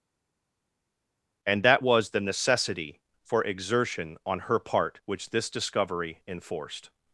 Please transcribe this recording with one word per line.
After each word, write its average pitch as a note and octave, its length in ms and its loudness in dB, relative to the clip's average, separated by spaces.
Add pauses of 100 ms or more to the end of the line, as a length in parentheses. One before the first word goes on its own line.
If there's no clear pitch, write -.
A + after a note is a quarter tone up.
(1500)
And G2+ 180 2
that B2+ 180 8
was A#2 300 4
the G#2 100 0
necessity G2 800 -2 (240)
for A2+ 200 0
exertion F#2+ 800 -2
on F#2 140 -2
her A2+ 180 0
part - 480 -2
which G2 240 -6
this A2+ 200 -2
discovery F2 800 -4
enforced. E2+ 640 -10 (240)